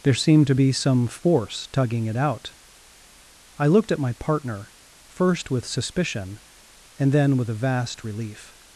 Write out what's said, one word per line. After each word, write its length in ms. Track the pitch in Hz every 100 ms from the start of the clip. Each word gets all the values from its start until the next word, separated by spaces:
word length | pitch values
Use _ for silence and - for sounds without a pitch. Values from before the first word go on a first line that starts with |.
There 100 | 143
seemed 340 | 120 - 156 139
to 80 |
be 180 | 135 135
some 360 | 127 139 127 120
force 600 | - 175 160 101 - -
tugging 320 | - 123 117 113
it 100 | 110
out. 360 | 147 120 - - - - - - - - - - - -
I 80 | 147
looked 240 | 202 -
at 80 | 170
my 140 | 131
partner, 580 | 117 - 151 127 101 104 - - -
first 460 | - - 185 175 -
with 140 | 127
suspicion, 760 | - - - - 175 113 92 101 - - - - - -
and 140 | 139
then 260 | 147 143 131
with 120 | 120
a 60 |
vast 500 | 110 131 127 120 -
relief. 540 | 113 104 110 104 - - -